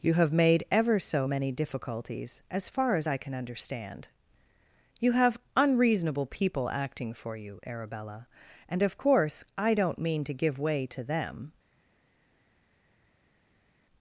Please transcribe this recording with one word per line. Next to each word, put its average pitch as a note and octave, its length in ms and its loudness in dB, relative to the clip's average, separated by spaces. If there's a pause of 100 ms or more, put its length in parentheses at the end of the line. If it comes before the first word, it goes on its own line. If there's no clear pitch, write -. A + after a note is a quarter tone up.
"You E3 120 4
have E3 180 4
made E3 380 6
ever A3+ 280 4
so C3+ 280 0
many C#3 260 0
difficulties A#2+ 960 -6
as F#3+ 200 -4
far C4 260 0
as D#3 140 0
I C#3 100 0
can C3+ 160 -8
understand." A#2+ 760 -6 (920)
"You A#3+ 120 4
have B3 280 4 (160)
unreasonable A3+ 720 2
people C#3+ 420 -2
acting B2+ 460 -4
for A2+ 200 -8
you, G#2 300 -12
Arabella, A2 600 -10 (420)
and F3+ 140 0
of G3 160 -2
course G3+ 480 2 (120)
I A3 160 2
don't G3 240 2
mean D#3+ 280 -2
to C#3+ 80 -6
give C3+ 260 0
way C#3+ 280 0
to B2+ 180 -8
them." B2 480 -6 (2500)